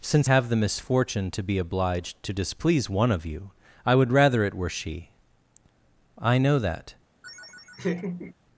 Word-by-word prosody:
"Since 145 -4 +3
have 130 -2 +4
the 115 - +1
misfortune 105 -2 -1
to 110 - -5
be 100 0 -2
obliged 90 -1 -3
to 105 - -6
displease 120 - -1
one 110 +5 +2
of 90 -6 -3
you, 85 +5 -11 0.3
I 125 +1 +5
would 130 -2 +4
rather 140 -5 +5
it 100 - -2
were 90 -3 -5
she." 85 +1 -8 1.1
"I 120 +3 +2
know 140 +2 +3
that." - - -6
105 Hz, 145 wpm, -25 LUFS, 95-130 Hz, 1.1 s, I